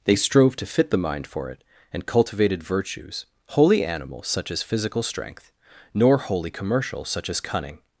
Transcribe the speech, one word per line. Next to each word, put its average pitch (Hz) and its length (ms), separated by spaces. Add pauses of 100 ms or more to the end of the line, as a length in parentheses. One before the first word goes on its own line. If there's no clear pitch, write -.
They 104 100
strove 131 420
to - 80
fit - 240
the 104 80
mind 73 300
for 67 220
it, 65 140 (300)
and - 120
cultivated 101 580
virtues, - 640 (240)
wholly 160 340
animal 69 400
such - 260
as 85 140
physical 113 400
strength, - 480 (420)
nor 127 240
wholly 87 320
commercial 98 560
such - 240
as 90 120
cunning. 76 380 (200)